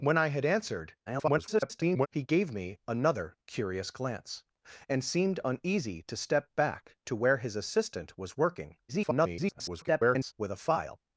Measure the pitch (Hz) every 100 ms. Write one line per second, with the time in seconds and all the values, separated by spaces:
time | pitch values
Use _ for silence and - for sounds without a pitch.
0 | 139 160 156 143 143 214 - 92 80 -
1 | - 127 151 151 - 214 - - 165 180
2 | 139 151 131 165 185 104 90 104 - 117
3 | 147 123 82 _ - - 101 92 92 -
4 | 127 110 - - _ _ - - - 131
5 | 127 170 190 180 131 127 175 196 117 82
6 | - 113 - 147 - - 147 - - _
7 | - 113 123 135 117 104 - 220 220 92
8 | 85 - 92 - 170 170 76 - - 147
9 | - 131 101 85 196 - - 87 - 107
10 | 120 127 131 - 101 95 - 160 73 -
11 | _